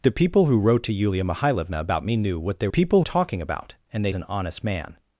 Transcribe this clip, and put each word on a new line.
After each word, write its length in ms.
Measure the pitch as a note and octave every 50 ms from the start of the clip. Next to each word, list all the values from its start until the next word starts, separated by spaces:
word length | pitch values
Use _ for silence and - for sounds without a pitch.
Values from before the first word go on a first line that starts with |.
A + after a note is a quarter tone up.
| -
The 60 | B2+
people 380 | - - E3+ F3+ - G3+ F#3
who 120 | D3 B2+ G#2+
wrote 220 | G2 A2+ A#2+ A#2 -
to 80 | - G#2+
Yulia 300 | G2 G#2 G#2 F#2+ F#2 F#2+
Mihailovna 560 | F#2 D#2+ - C#3+ C#3+ C3 F2+ D#2+ F2+ F2 D#2
about 240 | D#2+ F2+ F2 D#2 -
me 140 | G2+ A#2
knew 220 | A2 G#2 G2 F2+ E2
what 200 | D#2+ F#2+ G2 _
they 80 | G#2+
people 380 | G2 - E3 F3+ E3+ G3+ F#3+
talking 400 | E3 - - F3 F3+ - - F2+
about, 340 | D#2 - D#2 G1+ - - - _ _ _
and 120 | - G#2+ G#2
they 80 | G2 G2
an 100 | F#2 -
honest 400 | - G2 G2+ F#2 E2+ - - -
man... 320 | A2 G2 E2+ D2+ - - _ _ _ _